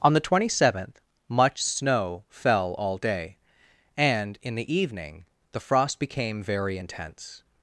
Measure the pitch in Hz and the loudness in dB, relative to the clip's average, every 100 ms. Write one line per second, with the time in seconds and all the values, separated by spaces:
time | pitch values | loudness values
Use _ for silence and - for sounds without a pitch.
0 | 147 156 - 185 226 - 135 95 92 - | 6 4 2 0 2 4 2 2 -10 -16
1 | _ _ _ 120 131 - - - 135 123 | _ _ _ 2 2 2 -6 -2 0 0
2 | 92 87 _ - 131 107 90 - 101 95 | -2 -6 _ -2 2 2 0 -4 -4 -2
3 | 117 95 85 _ _ _ _ _ _ - | -2 -4 -6 _ _ _ _ _ _ 0
4 | 147 113 101 101 127 113 117 170 175 101 | 2 2 -2 -8 -6 -6 -2 -2 -2 -4
5 | 78 80 - _ _ 117 - 131 139 - | -12 -16 -20 _ _ -10 2 2 2 -2
6 | 143 - 117 107 104 101 98 95 92 - | -4 -4 -4 -4 -2 -2 -2 -4 -8 -12
7 | 80 - - - _ _ | -12 -14 -20 -20 _ _